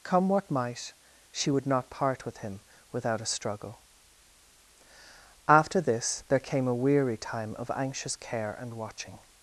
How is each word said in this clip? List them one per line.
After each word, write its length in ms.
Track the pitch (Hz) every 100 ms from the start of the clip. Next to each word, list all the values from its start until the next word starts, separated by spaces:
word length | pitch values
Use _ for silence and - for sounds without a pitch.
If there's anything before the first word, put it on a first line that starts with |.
Come 260 | - 180 190
what 200 | 196 -
might, 440 | 139 120 117 - - - - -
she 200 | - -
would 180 | 139 135
not 220 | 131 -
part 360 | - 139 127
with 140 | 120 -
him 220 | 110 98 - - -
without 300 | 123 120 110
a 40 |
struggle. 560 | 110 - 113 104 104 113 - - - - - - - - - - - - - - - - -
After 340 | 151 156 190
this, 420 | 147 113 - - -
there 100 | 131
came 280 | - 139 127
a 80 |
weary 420 | 120 135 143 135 110
time 380 | - 117 110
of 160 | - 120
anxious 440 | - 135 135 139
care 380 | - - 117 107
and 220 | - 123
watching. 440 | 113 110 - - 110 - -